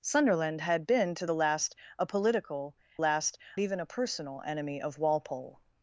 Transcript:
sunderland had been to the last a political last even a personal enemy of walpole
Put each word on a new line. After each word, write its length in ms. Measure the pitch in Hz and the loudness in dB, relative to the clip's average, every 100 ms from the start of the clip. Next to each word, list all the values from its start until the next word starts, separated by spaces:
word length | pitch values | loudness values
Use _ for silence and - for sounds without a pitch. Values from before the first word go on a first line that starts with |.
sunderland 580 | - 294 277 170 160 156 | 0 4 4 4 2 -2
had 260 | 165 170 156 | 0 0 2
been 260 | 247 180 | 2 2
to 140 | 170 | 0
the 100 | 170 | -2
last 400 | 160 151 156 - - - - | 2 2 2 -2 -8 -20 -4
a 80 | 185 | -2
political 680 | 202 214 233 - 143 143 _ _ - | 2 2 2 -2 -8 -8 _ _ -2
last 400 | 156 151 151 - - - | 2 2 -2 -8 -10 -4
even 220 | 202 185 | -2 -2
a 40 | |
personal 560 | 165 - 247 - 143 135 | -6 -4 -4 -4 -8 -8
enemy 380 | - 151 147 143 | -6 -4 -4 -6
of 160 | 151 139 | -8 -2
walpole 640 | 156 151 - 131 127 - _ _ | 0 0 -2 -10 -10 -18 _ _